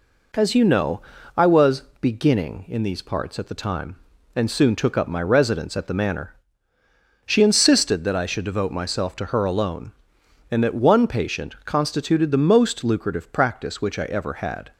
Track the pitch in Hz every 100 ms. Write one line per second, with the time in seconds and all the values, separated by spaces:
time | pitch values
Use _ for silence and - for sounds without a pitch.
0 | _ _ _ - 208 247 220 110 73 87
1 | - - - - 175 165 143 131 - _
2 | 131 113 151 117 76 67 92 117 107 90
3 | - 85 90 - - - 104 87 73 90
4 | _ _ _ - 113 - 135 104 123 -
5 | 80 85 87 131 123 87 78 98 - 92
6 | 104 87 - _ _ _ _ _ _ _
7 | _ _ - - 208 202 - 269 - 90
8 | 87 92 87 - 98 101 95 87 87 -
9 | 92 - 95 120 98 95 101 78 62 _
10 | _ _ _ _ _ 117 117 - 135 220
11 | 233 120 78 - 76 - - 151 151 151
12 | - 160 160 139 151 226 233 - 120 110
13 | 104 85 - - 127 - 71 - 104 -
14 | 87 104 73 69 92 55 50